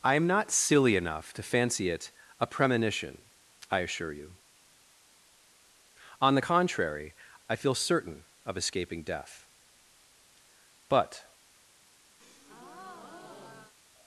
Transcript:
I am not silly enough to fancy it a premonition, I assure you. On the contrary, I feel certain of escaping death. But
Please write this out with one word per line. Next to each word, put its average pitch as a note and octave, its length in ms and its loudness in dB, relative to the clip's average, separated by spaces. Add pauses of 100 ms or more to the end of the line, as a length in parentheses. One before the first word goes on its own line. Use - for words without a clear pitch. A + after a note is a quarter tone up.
I C3+ 120 4
am D#3 100 4
not G3 240 2
silly C3+ 460 4
enough E2 380 -2
to G#2+ 100 -10
fancy A#2+ 460 0
it E2 220 -6 (280)
a A#2 80 0
premonition, A2+ 720 0 (480)
I F#2+ 100 0
assure E2+ 320 -6
you. D2+ 260 -14 (1800)
On C3+ 140 6
the C3+ 80 4
contrary, F2+ 760 0 (340)
I A2+ 60 0
feel C3+ 180 0
certain F2+ 520 -2 (200)
of F#2+ 120 -6
escaping F2 440 -6
death. D2+ 460 -10 (1400)
But - 400 0 (2750)